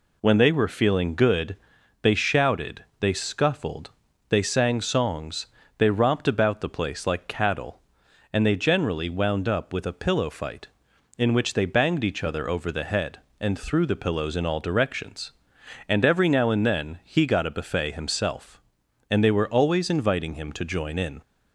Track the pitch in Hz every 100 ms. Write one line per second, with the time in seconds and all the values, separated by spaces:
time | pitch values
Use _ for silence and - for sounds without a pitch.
0 | _ _ 107 107 131 160 98 - 107 95
1 | 87 82 123 90 80 98 _ _ _ _
2 | 110 104 - 143 139 95 76 - - _
3 | 101 95 - - 147 139 80 76 78 _
4 | _ _ _ 104 98 131 120 120 - 131
5 | 120 80 78 - - _ _ _ 110 101
6 | 120 147 - 110 107 104 85 - 78 -
7 | - 90 - - 107 82 62 - _ _
8 | _ _ _ 107 107 98 151 185 139 80
9 | 85 90 101 101 95 95 - 92 87 -
10 | - 180 80 - 71 58 - _ _ _
11 | _ - 120 117 120 - 95 117 147 170
12 | 107 - 82 78 71 87 82 78 76 104
13 | 76 - _ _ 104 95 - 156 165 101
14 | 90 82 78 85 85 78 87 98 131 -
15 | - - - _ _ _ - - - 104
16 | 131 170 180 139 117 107 113 90 76 85
17 | _ - 147 98 80 73 - 90 76 73
18 | 76 - 98 - - - _ _ _ _
19 | _ 104 110 104 104 123 147 180 175 165
20 | 107 90 82 78 76 - 85 87 76 82
21 | 85 69 _ _ _